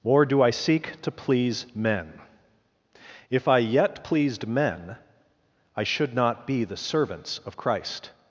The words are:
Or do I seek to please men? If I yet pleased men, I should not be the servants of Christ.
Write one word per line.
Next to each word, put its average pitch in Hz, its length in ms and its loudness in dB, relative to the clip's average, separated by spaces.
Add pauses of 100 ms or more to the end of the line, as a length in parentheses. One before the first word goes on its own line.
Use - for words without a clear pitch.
Or 139 220 6
do 139 160 2
I 123 80 8
seek - 520 -2
to - 100 -4
please 123 540 0 (100)
men? 104 380 -2 (1160)
If 127 180 0
I 131 120 6
yet 123 440 2
pleased 139 440 0
men, 107 500 -4 (800)
I 107 80 -4
should 127 300 -2
not 120 320 0
be 131 180 -2
the 98 140 -8
servants - 680 -4
of - 120 -14
Christ. - 540 -6 (200)